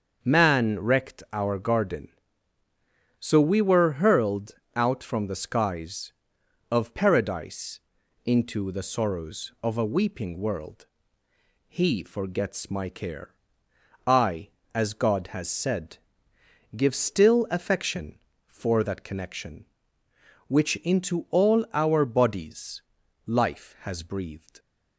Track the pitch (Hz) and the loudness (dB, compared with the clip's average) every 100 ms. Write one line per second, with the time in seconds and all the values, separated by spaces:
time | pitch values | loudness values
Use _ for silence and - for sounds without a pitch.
0 | _ _ 123 156 165 135 113 101 104 131 | _ _ 2 6 6 6 2 0 2 0
1 | 131 - - 107 101 98 104 117 98 80 | 0 -20 -10 -4 -2 -2 0 0 0 -6
2 | 67 _ _ _ _ _ _ _ _ _ | -10 _ _ _ _ _ _ _ _ _
3 | _ _ - 156 151 214 196 180 170 139 | _ _ 2 4 6 2 4 4 4 2
4 | 208 165 107 101 104 - _ 120 120 131 | 4 4 2 -2 -8 -20 _ 0 0 0
5 | - 117 101 95 - 117 104 87 82 - | -4 -4 -4 -6 -4 -2 0 -2 -8 -12
6 | - _ _ _ _ _ _ 120 113 - | -14 _ _ _ _ _ _ -2 -2 0
7 | 202 147 101 87 87 - - - _ _ | 4 4 2 -6 -10 -12 -12 -14 _ _
8 | _ _ - 123 117 107 95 92 - - | _ _ 0 2 2 -4 -4 -6 -6 -2
9 | 107 90 80 - - _ 117 113 107 147 | -2 -2 -8 -12 -14 _ -4 -2 -2 0
10 | 208 - 95 85 107 87 80 101 - _ | -2 -4 -8 -4 -6 -6 -10 -16 -20 _
11 | _ _ _ _ _ _ _ - 180 107 | _ _ _ _ _ _ _ -2 0 0
12 | 85 - 98 92 101 - - 98 95 - | -4 -8 -4 -4 -4 -6 -6 -4 -6 -6
13 | 95 73 - _ _ _ _ _ _ _ | -8 -8 -14 _ _ _ _ _ _ _
14 | - 127 107 82 87 _ _ 113 110 - | 2 2 2 -2 -12 _ _ -4 -4 0
15 | 113 98 87 104 87 - 135 104 78 - | 0 0 -4 -10 -6 -4 -4 -4 -8 -20
16 | _ _ _ _ _ _ _ 110 135 - | _ _ _ _ _ _ _ 0 0 0
17 | - - 208 240 - 175 - 185 - - | -4 4 6 6 2 -4 -2 -2 -2 -6
18 | 78 - _ _ _ - 120 113 104 92 | -10 -14 _ _ _ -6 0 2 0 -4
19 | - 95 90 - 85 80 - _ _ _ | -6 -8 -6 -10 -12 -16 -20 _ _ _
20 | _ _ _ _ _ 135 151 165 170 185 | _ _ _ _ _ 0 0 -4 0 0
21 | 180 170 - 175 208 226 220 - 156 156 | 0 -6 0 2 4 4 0 -2 2 2
22 | 135 117 120 98 78 - - - _ _ | 2 4 2 0 -10 -12 -14 -16 _ _
23 | _ _ - 117 104 76 - - - 87 | _ _ -2 2 0 -2 -18 -14 -10 -8
24 | 85 98 87 76 _ - _ _ _ | -6 -6 -6 -10 _ -20 _ _ _